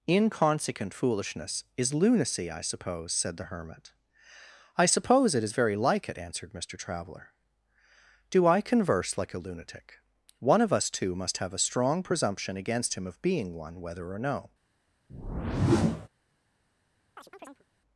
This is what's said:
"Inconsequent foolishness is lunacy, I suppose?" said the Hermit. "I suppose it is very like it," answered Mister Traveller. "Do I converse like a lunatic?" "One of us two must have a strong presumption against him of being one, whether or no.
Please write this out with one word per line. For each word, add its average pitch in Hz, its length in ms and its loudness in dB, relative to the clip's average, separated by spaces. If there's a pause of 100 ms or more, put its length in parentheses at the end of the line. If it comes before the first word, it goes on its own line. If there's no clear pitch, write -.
"Inconsequent 156 840 2
foolishness 98 680 -2 (140)
is 127 160 0
lunacy, 156 560 2
I 80 120 -8
suppose?" 85 520 -6
said 87 240 -2
the 90 80 -8
Hermit. 82 480 -12 (800)
"I 175 120 6
suppose 240 480 4
it 113 80 2
is 107 100 -4
very 110 220 2
like 139 340 0
it," - 80 -10
answered 87 380 -10
Mister 90 200 -10
Traveller. - 580 -10 (1000)
"Do 180 160 6
I 175 140 6
converse 165 560 2
like - 180 -4
a 95 40 -4
lunatic?" - 600 -14 (400)
"One 151 220 6
of 214 120 4
us 107 160 2
two 92 260 -2
must 90 220 -4
have 92 160 -4
a 95 60 -6
strong 135 420 0
presumption 117 560 -2
against 113 380 -2
him 95 100 -8
of 90 160 -10
being 139 320 -2
one, 82 260 -12
whether 85 320 -8
or 98 60 -8
no. 123 320 -4 (3500)